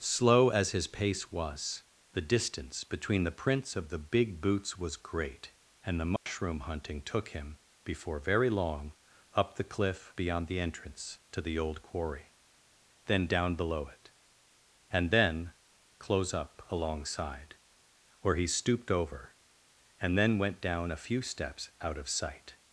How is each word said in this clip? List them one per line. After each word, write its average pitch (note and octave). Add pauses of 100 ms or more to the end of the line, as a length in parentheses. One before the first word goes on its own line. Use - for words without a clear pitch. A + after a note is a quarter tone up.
Slow B2
as G2+
his F2+
pace -
was, D#2+ (300)
the E2+
distance D2+
between F#2+
the E2
prints C3+
of E2+
the E2
big G2+
boots G2
was F2
great, D2+ (340)
and F2+
the E2
mushroom F2
hunting D2+
took -
him, D2 (240)
before E2
very G2+
long, D#2+ (420)
up -
the G2+
cliff -
beyond E2+
the F2+
entrance - (140)
to F#2
the D#2+
old D#2+
quarry, D#2+ (760)
then F#2+
down F2
below D#2+
it, - (800)
and F2+
then F2 (460)
close F#2+
up -
alongside, D#2 (680)
where F2+
he F2
stooped -
over, E2 (680)
and F#2
then G#2+
went G2
down F2
a E2
few B2
steps - (100)
out D#2
of C#2+
sight. - (180)